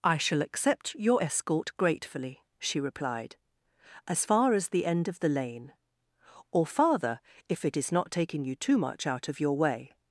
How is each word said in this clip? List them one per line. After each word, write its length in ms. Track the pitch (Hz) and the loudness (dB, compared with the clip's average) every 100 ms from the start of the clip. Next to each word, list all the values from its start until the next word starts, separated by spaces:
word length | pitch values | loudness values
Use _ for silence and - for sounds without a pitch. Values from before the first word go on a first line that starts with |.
"I 140 | 175 160 | 2 2
shall 240 | - 208 | 2 0
accept 540 | - - 277 - - | 0 0 0 0 -6
your 280 | 277 214 247 | 0 2 4
escort 560 | 151 - - 156 - - | 2 -2 0 -2 -2 0
gratefully," 680 | 180 156 - 139 131 131 _ _ | 0 0 -6 -8 -8 -12 _ _
she 200 | - 151 | -4 -2
replied, 580 | 139 - 139 117 113 - _ _ _ _ - - - | -4 -4 -4 -4 -8 -16 _ _ _ _ -20 -20 -4
"as 180 | 175 | -4
far 300 | - 214 262 | 2 4 4
as 160 | 208 180 | 2 2
the 160 | 180 | 0
end 220 | 175 170 170 | 2 0 0
of 120 | 180 | 0
the 100 | 165 | 0
lane, 440 | 139 123 117 127 _ _ _ _ _ - - _ | 0 -4 -10 -16 _ _ _ _ _ -20 -20 _
or 140 | 175 | 0
farther 540 | 160 - 320 285 117 117 _ - _ | 0 2 4 4 0 -4 _ -20 _
if 160 | 180 | -2
it 100 | 147 | -2
is 160 | 147 - | -2 0
not 200 | 175 - | 0 0
taking 340 | 180 165 151 | -4 -2 -4
you 100 | 131 | -6
too 220 | 131 - 269 | -4 2 2
much 300 | 135 - 156 | 2 -2 -4
out 200 | 127 - | -4 -6
of 120 | 143 | -2
your 180 | 147 143 | 0 2
way." 360 | 156 104 - _ _ | 2 0 -10 _ _